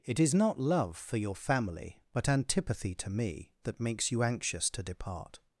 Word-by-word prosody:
It - - -2
is 160 0 +7
not 210 0 +5
love 130 - +2
for 115 - -4
your 105 -2 -2
family, 110 - -2
but - - -1
antipathy 135 - +1
to 100 +2 -6
me, 110 +3 -4
that - - -6
makes 115 -2 0
you 120 0 +2
anxious 100 - +1
to - - -6
depart." 90 -1 -10
115 Hz, 180 wpm, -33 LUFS, 95-140 Hz, -, is